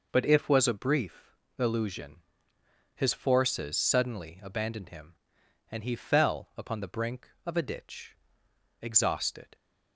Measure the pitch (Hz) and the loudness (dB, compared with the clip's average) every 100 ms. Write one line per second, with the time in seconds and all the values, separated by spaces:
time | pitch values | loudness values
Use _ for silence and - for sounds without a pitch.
0 | _ 131 123 147 - 135 127 107 127 147 | _ 0 4 4 6 4 4 0 0 0
1 | 95 - _ _ _ - 120 113 107 - | -2 -8 _ _ _ -2 0 0 -2 -4
2 | 73 - _ _ _ _ _ _ _ _ | -12 -16 _ _ _ _ _ _ _ _
3 | 131 - - 127 127 - 73 - - 127 | -2 0 2 4 2 -2 -6 -2 2 2
4 | 127 110 82 85 98 107 110 110 95 80 | 2 -4 -8 -12 -6 -4 -4 -6 -10 -14
5 | 78 _ _ _ _ _ _ 113 110 120 | -16 _ _ _ _ _ _ -6 -4 -4
6 | - 147 139 76 - - - 110 98 113 | 2 4 4 0 -8 -12 -6 -6 -4 -4
7 | 117 123 - _ - 165 127 82 - - | -4 -6 -14 _ -4 -4 -4 -8 -10 -16
8 | - _ _ _ _ _ _ _ 117 110 | -16 _ _ _ _ _ _ _ 2 4
9 | 101 78 - - - - _ _ _ | 4 0 -4 -8 -18 -20 _ _ _